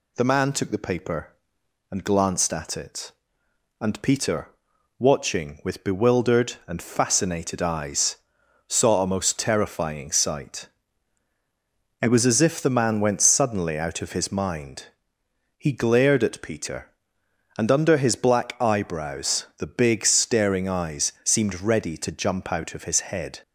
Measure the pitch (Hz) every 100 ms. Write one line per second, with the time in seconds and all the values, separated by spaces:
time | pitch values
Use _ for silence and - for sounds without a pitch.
0 | _ - 123 139 139 139 131 104 - 87
1 | - 80 - _ _ _ _ _ _ 95
2 | 95 98 95 90 - 80 - - 69 -
3 | - _ _ _ _ _ _ _ 107 -
4 | - 135 - 85 - _ _ _ _ _
5 | 123 139 - 95 73 73 92 - 101 95
6 | 120 123 117 120 120 - - 85 - -
7 | - - 95 85 - - 87 80 73 71
8 | - - _ _ _ _ _ - 120 98
9 | 95 95 - - - 107 98 - 80 76
10 | 71 - 92 76 65 - - _ _ _
11 | _ _ _ _ _ _ _ _ _ _
12 | 120 117 123 113 160 - 143 123 113 107
13 | 104 101 - - 135 104 82 78 82 -
14 | 92 92 82 98 98 80 69 - - _
15 | _ _ _ _ _ _ 151 120 117 117
16 | 139 139 113 - - 76 - 64 - _
17 | _ _ _ _ _ - 110 143 160 151
18 | 131 104 127 120 - - 117 104 98 82
19 | 73 69 - - - _ 80 - 120 110
20 | - - - 113 101 95 95 92 82 73
21 | - _ - - 107 90 101 110 87 78
22 | - 78 104 92 - 85 80 76 - 82
23 | - 95 69 - _